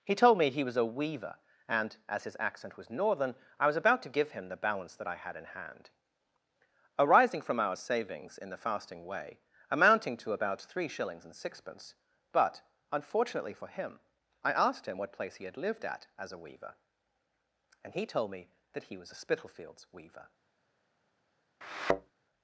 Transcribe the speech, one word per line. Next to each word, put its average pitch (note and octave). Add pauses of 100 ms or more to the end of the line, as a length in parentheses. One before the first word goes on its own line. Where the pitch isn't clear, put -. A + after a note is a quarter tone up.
He G3
told A#3
me D#3
he C3+
was B2
a A#2
weaver, A#2 (320)
and, A2 (120)
as G#2
his -
accent G#2
was -
northern, C#3 (240)
I C#3
was D3
about A3
to D3+
give C#3+
him F#2+
the F#2
balance G2
that G2+
I F2
had F2
in D#2+
hand - (1080)
arising F3
from B2
our G2
savings F#2+
in G2
the F2+
fasting G2
way, F2 (320)
amounting E3+
to A2+
about G2
three F3+
shillings F2
and E2
sixpence; - (360)
but, C#3 (300)
unfortunately D3
for F#2+
him, C#3 (440)
I -
asked G#3+
him G2
what G2+
place F#2+
he G2
had F#2
lived G3
at -
as F#2+
a F2+
weaver; C#2+ (1120)
and G#2+
he G3
told A#2
me F#2 (240)
that -
he G2+
was F2
a -
Spitalfields -
weaver. - (2250)